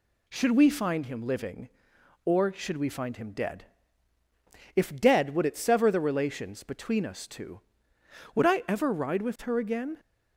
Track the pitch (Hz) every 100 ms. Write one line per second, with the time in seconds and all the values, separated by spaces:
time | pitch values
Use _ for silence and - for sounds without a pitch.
0 | _ _ _ - 262 240 294 - 202 160
1 | 131 123 117 131 104 117 123 _ _ _
2 | _ _ - 175 196 190 - 151 143 -
3 | 123 117 110 101 117 95 - _ _ _
4 | _ _ _ _ _ - - - 185 139
5 | 240 240 139 151 156 - - 233 226 185
6 | 151 139 143 - 98 104 - 135 - 220
7 | 143 92 - - 104 92 _ _ _ _
8 | _ - - - 330 381 - 208 302 175
9 | 135 185 226 214 - 240 214 226 262 311
10 | _ _ _